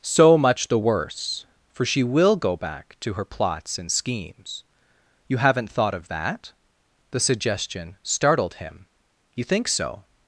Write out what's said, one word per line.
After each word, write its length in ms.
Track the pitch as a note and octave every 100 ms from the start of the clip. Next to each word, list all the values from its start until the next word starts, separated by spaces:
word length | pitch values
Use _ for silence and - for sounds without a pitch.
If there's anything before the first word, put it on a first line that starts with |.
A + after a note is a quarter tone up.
"So 360 | - - D#3+ D#3+
much 300 | C3 B2 -
the 120 | A#2
worse, 640 | A2 G2+ D2+ - - - - _ _
for 120 | -
she 180 | B2+ C#3+
will 340 | B2 C#3+ F#3+ G#3
go 200 | F#2+ F2
back 400 | E2+ D2 - -
to 140 | -
her 100 | G#2
plots 540 | G2+ - G2 D#2+ - -
and 120 | E2+
schemes. 760 | - - A#2+ E2 - - - _ _ _ _ _ _ _
You 80 | C3
haven't 320 | C#3 B2+ G#2+
thought 240 | - G#2+
of 160 | F#2+ D#2+
that?" 440 | E2 F2+ G#3+ - _ _ _ _ _ _
The 100 | B2+
suggestion 760 | - A2+ A2+ G2 - F#2+ E2+ F#2+
startled 520 | - - C#3+ C3 F2+
him. 320 | - D#2 E2+ - _ _ _ _
"You 100 | -
think 240 | A#2+ G3 A#3+
so?" 360 | - C2+ G2+ _ _